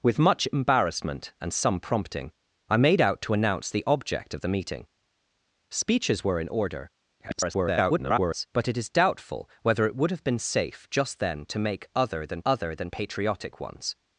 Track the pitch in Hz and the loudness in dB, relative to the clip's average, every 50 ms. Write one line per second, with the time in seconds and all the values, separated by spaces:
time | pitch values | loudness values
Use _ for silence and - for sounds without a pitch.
0 | - 120 113 - 156 185 - - - - - 143 127 - 135 123 98 85 - - | 4 4 4 6 4 4 4 2 -2 0 0 0 2 4 4 4 4 2 0 -2
1 | - 80 71 67 - - _ _ - 85 - - - 123 98 87 - - 123 110 | -4 -4 -6 -6 -10 -16 _ _ -8 -6 -4 0 0 2 0 0 0 0 0 0
2 | 95 - - 80 65 73 _ _ _ _ _ _ _ _ 107 113 131 151 185 160 | 0 -2 -6 -6 -6 -8 _ _ _ _ _ _ _ _ 4 4 6 6 6 4
3 | 131 101 95 - - - 110 104 110 107 95 85 - - - 107 - - 147 139 | 4 2 2 -2 -2 0 2 2 2 2 0 -2 -4 -2 -4 -2 2 2 0 0
4 | - - - 65 - - - 76 - 90 98 98 87 - - 64 - _ _ _ | 0 -4 -4 -4 -4 -8 -10 -4 -2 0 0 0 -2 -4 -8 -10 -10 _ _ _
5 | _ _ _ _ _ _ _ _ _ _ _ _ _ _ - - - - 226 247 | _ _ _ _ _ _ _ _ _ _ _ _ _ _ -8 -6 0 2 2 2
6 | - - 117 92 - 98 90 82 82 80 - 113 104 90 85 67 71 - _ _ | 2 0 0 0 2 0 0 0 -2 -2 -2 -2 -2 -2 -4 -8 -12 -12 _ _
7 | _ _ _ _ - - - - - 87 - 98 90 85 90 82 95 92 151 - | _ _ _ _ -12 -10 -6 -4 -4 -2 0 0 2 2 2 2 4 2 2 0
8 | 131 - - - 92 82 80 - - _ _ 120 113 131 113 120 107 - _ 170 | 0 0 2 2 2 0 -2 -4 -8 _ _ -2 -2 0 -4 -4 -6 0 _ 2
9 | 180 190 - - - - - 58 - _ _ _ _ 113 113 113 107 110 104 131 | 2 2 2 -4 -10 -10 -10 -10 -10 _ _ _ _ 2 4 4 2 0 2 0
10 | 147 170 185 - _ 139 123 113 - - - 123 87 73 - - - _ - 135 | 0 0 -2 -2 _ -2 -2 -2 -2 -2 0 0 0 -2 -6 -14 -14 _ 0 0
11 | 139 - - _ 104 90 76 73 76 - - 107 107 107 98 90 - _ _ 131 | 0 0 -2 _ -4 -4 -2 -6 -8 -6 -4 -2 -2 -2 -2 -4 -10 _ _ -2
12 | 131 117 - 80 78 76 90 85 - 131 135 120 - 82 80 - 92 87 - - | 0 0 -2 -6 -6 -6 -8 -2 0 0 0 0 -2 -6 -4 -6 -6 -6 -4 -6
13 | 104 - - - 101 107 101 - - - - - - - - - - - - _ | -6 -6 -4 -2 0 0 -2 -2 -6 -12 -10 -10 -12 -12 -12 -8 -10 -10 -10 _
14 | _ _ _ | _ _ _